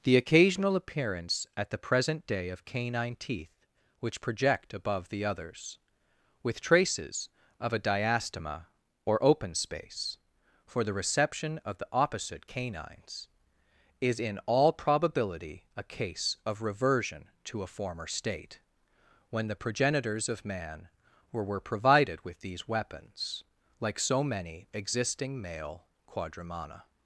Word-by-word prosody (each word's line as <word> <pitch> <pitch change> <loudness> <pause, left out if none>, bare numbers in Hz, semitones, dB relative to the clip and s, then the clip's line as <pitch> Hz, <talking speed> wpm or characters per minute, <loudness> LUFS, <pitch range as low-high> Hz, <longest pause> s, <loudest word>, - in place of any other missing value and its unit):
The 130 -1 +8
occasional 185 +8 +7
appearance 110 - -1
at - - -3
the - - -4
present 155 +6 +2
day 95 -6 -2
of 90 0 -11
canine 120 -1 -3
teeth 80 -7 -7 0.4
which - - -5
project - - +1
above 95 -3 -3
the 105 -1 -4
others, 100 -2 -5 0.6
with 115 -2 -3
traces 175 +2 +4 0.3
of 120 - -2
a 115 - +1
diastema 100 -7 0 0.4
or 110 0 +3
open 145 - +5
space 80 - -3 0.5
for 120 -1 -1
the 105 -1 -2
reception 150 - +1
of - - -7
the - - -8
opposite - - 0
canines, 120 - -8 0.7
is 125 -3 +1
in 110 -4 -3
all 135 +7 +7
probability 145 - 0
a - - -6
case - - -2
of 110 +1 -4
reversion 115 +3 +1 0.2
to - - -6
a 95 - -6
former 90 -4 -8
state, - - -5 0.7
when 110 -1 -2
the 105 - -6
progenitors 115 -2 +2
of 115 -6 -5
man 85 -6 -8 0.4
were 110 -3 -2
were 100 -1 -4
provided 135 +6 +5
with 90 0 -11
these 90 -2 -9
weapons, 110 -2 -4 0.4
like - - -3
so 135 +1 +3
many 95 - -5
existing 125 +6 -1
male 85 -7 -9 0.2
Quadrumana. 85 -1 -9
110 Hz, 130 wpm, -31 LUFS, 95-130 Hz, 0.7 s, The